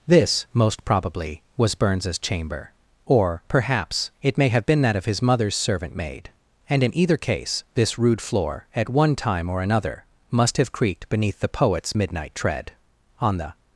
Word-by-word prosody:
This, 170 -1 +6
most 110 -3 +2
probably, 80 -2 -2
was 110 -7 +3
Burns's 95 -3 0
chamber; 80 -5 -5 0.3
or, 85 -2 +3
perhaps, - - 0
it 135 +1 0
may 140 -2 +5
have 120 -3 +1
been 155 -2 +4
that 110 -5 +3
of 95 - -4
his 105 -4 -1
mother's 125 -5 +2
servant - - -1
maid; - - -9 0.4
and, 140 -2 +3
in 125 +2 +2
either 175 -2 +4
case, - - -2
this 115 0 +1
rude 115 -3 +3
floor, - - -3
at 110 - -1
one 150 +3 +4
time 90 -6 -2
or 95 0 -3
another, 110 +3 -1 0.2
must 120 +3 +2
have 135 -6 +2
creaked 100 -10 -2
beneath 105 -2 -1
the - - 0
poet's - - 0
midnight 90 -7 -3
tread. - - -4 0.5
On 100 -3 +1
the 80 0 -9
110 Hz, 175 wpm, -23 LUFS, 90-125 Hz, 0.5 s, This